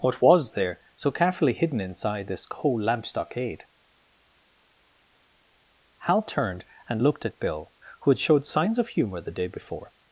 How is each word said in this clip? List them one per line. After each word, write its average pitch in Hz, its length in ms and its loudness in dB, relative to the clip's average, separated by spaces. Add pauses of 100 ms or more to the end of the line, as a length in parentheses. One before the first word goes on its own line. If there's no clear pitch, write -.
What 127 200 0
was 143 320 6
there 90 260 -2 (160)
so - 160 -2
carefully 170 420 2
hidden 151 260 -2
inside 98 480 -4
this 95 200 -4
coal 123 340 -2
lamp 113 260 -2
stockade? - 600 -6 (2250)
Hal 202 240 2
turned 98 420 -4 (240)
and 113 160 0
looked 143 240 2
at - 140 -6
Bill, 78 320 -4 (300)
who 143 100 4
had 123 80 4
showed 143 260 4
signs 214 320 0
of 226 120 0
humour 95 300 -2
the 87 120 -10
day 90 160 -4
before. - 440 -12 (200)